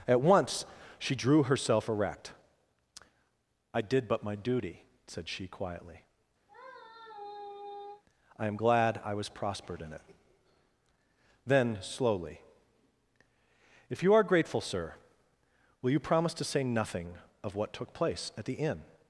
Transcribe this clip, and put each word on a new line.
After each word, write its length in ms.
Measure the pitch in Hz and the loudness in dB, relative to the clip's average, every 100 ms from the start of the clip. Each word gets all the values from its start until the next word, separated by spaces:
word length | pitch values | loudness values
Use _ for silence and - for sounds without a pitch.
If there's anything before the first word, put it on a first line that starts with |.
| - | 4
"At 140 | 123 | 4
once 440 | 147 190 131 - - - - - | 8 6 4 -4 -8 -16 -20 -10
she 160 | - | -4
drew 300 | 131 127 156 | 0 4 4
herself 440 | 127 135 - 110 - | 6 2 4 2 2
erect. 460 | 104 95 - - - _ _ _ _ _ - - _ _ _ _ _ _ | 0 -2 -4 -16 -20 _ _ _ _ _ -20 -20 _ _ _ _ _ _
'I 80 | 117 | -4
did 260 | 101 131 107 | 2 0 2
but 160 | 113 | -2
my 120 | 107 | -2
duty,' 500 | 104 107 123 98 87 _ _ - | -6 -2 -2 -4 -12 _ _ -14
said 200 | - 85 | -12 -10
she 200 | - 92 | -10 -10
quietly. 580 | - 92 87 82 82 _ _ _ _ _ 440 523 508 453 453 440 415 403 415 403 403 403 403 403 415 _ _ _ - | -8 -8 -8 -14 -20 _ _ _ _ _ -20 -20 -20 -20 -20 -18 -16 -14 -14 -14 -14 -14 -12 -14 -16 _ _ _ -6
'I 100 | 107 | -6
am 100 | |
glad 460 | 104 113 117 113 107 | 0 2 4 2 -2
I 100 | 107 | -6
was 160 | 104 104 | -8 -8
prospered 520 | - 104 95 - 85 | -6 -6 -6 -10 -12
in 120 | 80 | -12
it.' 80 | 76 - - _ _ _ _ _ _ _ _ _ _ _ _ | -14 -18 -20 _ _ _ _ _ _ _ _ _ _ _ _
Then 360 | 120 135 120 107 | 2 4 4 -2
slowly. 600 | - - 123 98 78 76 - _ _ _ _ _ _ _ _ _ _ _ _ - _ | -8 0 2 2 -4 -12 -20 _ _ _ _ _ _ _ _ _ _ _ _ -20 _
'If 140 | 123 | 0
you 100 | 180 | 6
are 100 | 220 | 6
grateful, 380 | 185 180 156 117 | 8 4 4 -2
sir, 340 | - 95 80 - _ _ _ _ _ _ _ _ | -2 -4 -4 -10 _ _ _ _ _ _ _ _
will 100 | 127 | 0
you 80 | 143 | 0
promise 340 | - 165 165 | 2 2 2
to 80 | - | -2
say 200 | 147 147 | -2 0
nothing 540 | 127 113 104 92 85 87 - _ | 0 0 0 -4 -8 -14 -20 _
of 120 | 107 | -8
what 180 | 101 107 | -4 -6
took 200 | - 123 | -6 -12
place 380 | - 165 151 - - | -2 -2 -2 -10 -10
at 100 | 110 | -8
the 80 | |
inn? 300 | 117 151 90 73 _ | -4 -4 -4 -10 _